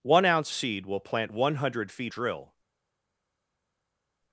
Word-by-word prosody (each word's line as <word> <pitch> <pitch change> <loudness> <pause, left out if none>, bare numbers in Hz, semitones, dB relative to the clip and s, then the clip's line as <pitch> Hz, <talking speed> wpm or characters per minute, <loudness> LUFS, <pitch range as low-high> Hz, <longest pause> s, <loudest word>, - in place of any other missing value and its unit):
One 165 +8 +7
ounce 165 -4 +4
seed 105 -8 -2
will 100 0 -4
plant 110 0 -3
one 130 +8 +1
hundred 120 -8 -3
feet 120 -3 -7
drill. - - -5
125 Hz, 125 wpm, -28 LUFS, 105-145 Hz, -, One